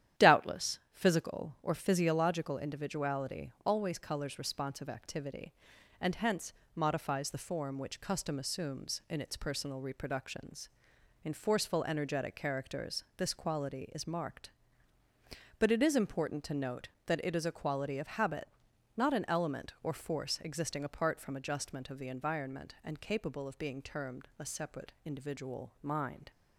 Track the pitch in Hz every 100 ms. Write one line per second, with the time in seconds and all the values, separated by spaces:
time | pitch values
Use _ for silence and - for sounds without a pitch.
0 | _ _ 185 147 - - - - _ -
1 | 190 165 - - - - - 160 - 180
2 | 165 160 165 170 160 139 147 147 147 156
3 | 143 139 135 - 127 - - 214 196 165
4 | - 147 143 - - - 139 - 143 113
5 | - 156 139 - - _ - - - -
6 | 185 175 226 180 - - - - 156 156
7 | - 139 143 147 - 175 139 135 135 -
8 | - 190 - 139 - - 151 131 - -
9 | _ 156 - - 160 147 143 135 135 131
10 | 139 135 - - - - - _ - -
11 | - _ 160 147 - 214 - 165 - 151
12 | 143 143 - - 147 135 - 139 - -
13 | - - 180 - 170 156 139 135 - 151
14 | - 170 139 - - _ _ _ _ _
15 | _ _ - - - - 220 226 302 233
16 | 202 - 151 147 - 147 131 123 - _
17 | - 165 180 165 165 - 147 139 139 139
18 | 151 - 208 160 - _ _ _ _ -
19 | 277 254 - 170 165 131 - - 160 151
20 | - 156 - - 170 151 160 147 143 -
21 | 160 - - 135 131 143 - 139 127 135
22 | 127 127 147 160 135 135 143 - - 151
23 | - 214 156 143 135 - 151 131 - 151
24 | 135 131 - - 147 - 151 - - _
25 | 165 131 139 139 131 123 123 _ 143 151
26 | 135 - - _ _